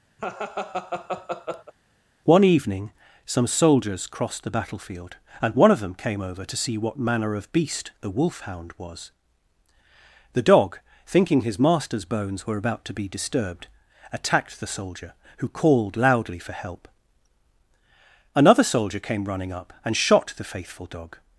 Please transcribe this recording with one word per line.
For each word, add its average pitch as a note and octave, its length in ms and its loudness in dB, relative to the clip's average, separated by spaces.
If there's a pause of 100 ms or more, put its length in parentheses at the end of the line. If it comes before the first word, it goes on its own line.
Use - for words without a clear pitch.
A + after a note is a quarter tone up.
(2250)
One F3+ 200 8
evening G#2+ 460 2 (360)
some B2 200 0
soldiers A#2 600 2
crossed - 380 -8
the A2 60 -8
battlefield, F2+ 680 -10 (260)
and A2+ 120 -2
one C#3+ 160 8
of E3 100 2
them F#2 140 -6
came G#2 280 -6
over F#2 240 -8
to A#2 100 -10
see A2 220 -4
what A2 200 -4
manner A2+ 360 -2
of G2+ 180 -10
beast - 380 -2 (100)
the G2+ 100 -8
wolfhound F#2 680 -4
was. E2+ 340 -16 (1200)
The B2 100 0
dog, A#2+ 360 4 (280)
thinking E3+ 360 4
his G#2 160 -4
master's C3+ 480 0
bones G2 400 -6
were A2 100 -4
about A2 300 -6
to - 80 -12
be G2+ 140 -6
disturbed, - 580 -6 (440)
attacked - 500 -4
the G#2+ 60 -8
soldier, F2+ 480 -12 (240)
who B2 100 -4
called A#2 500 2
loudly A#2 400 2
for - 140 -14
help. - 360 -12 (1500)
Another F#3 300 8
soldier G2+ 360 -2
came G2+ 260 -4
running F#2 260 -6
up F2+ 220 -12 (100)
and A2+ 120 -2
shot - 400 2
the - 80 -12
faithful - 420 -12
dog. E2+ 320 -16 (200)